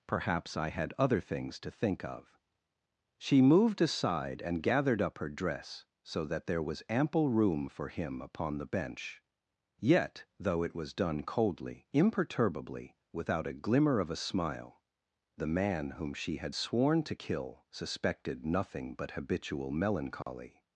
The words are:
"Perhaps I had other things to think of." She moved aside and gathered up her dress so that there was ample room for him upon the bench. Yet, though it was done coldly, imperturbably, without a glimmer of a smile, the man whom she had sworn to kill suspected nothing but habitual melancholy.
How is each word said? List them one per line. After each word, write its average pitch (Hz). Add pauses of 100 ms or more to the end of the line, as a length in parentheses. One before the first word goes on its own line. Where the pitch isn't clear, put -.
"Perhaps 87
I 80
had 78
other 127
things 65
to 80
think 98
of." 62 (800)
She -
moved 190
aside 82
and 85
gathered 127
up 85
her 78
dress 73 (180)
so 82
that 78
there 85
was 78
ample 151
room 92
for 69
him 67
upon 73
the 71
bench. 67 (580)
Yet, 117 (140)
though 85
it -
was 78
done 78
coldly, 71
imperturbably, 90 (180)
without 82
a 69
glimmer 117
of 85
a 80
smile, 67 (560)
the 76
man 82
whom 73
she 78
had 73
sworn 143
to -
kill 65
suspected 78
nothing 78
but -
habitual 71
melancholy. 67 (120)